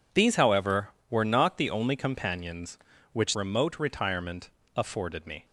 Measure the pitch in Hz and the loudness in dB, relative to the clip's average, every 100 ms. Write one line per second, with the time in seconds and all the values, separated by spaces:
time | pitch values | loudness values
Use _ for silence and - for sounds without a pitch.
0 | _ - 226 226 127 98 98 98 101 _ | _ 4 4 6 4 4 2 0 -2 _
1 | _ 113 110 120 170 - 135 104 123 139 | _ 0 2 4 2 0 -2 0 -2 -2
2 | 135 131 101 90 87 85 87 - _ _ | -4 -4 -4 -4 -8 -10 -12 -16 _ _
3 | _ 117 107 107 95 107 160 - 147 - | _ -2 0 0 0 0 0 -2 -6 -2
4 | 98 90 87 90 - _ _ - - 113 | -2 -2 -4 -10 -14 _ _ -4 -4 -4
5 | 87 80 80 73 _ | -6 -8 -10 -14 _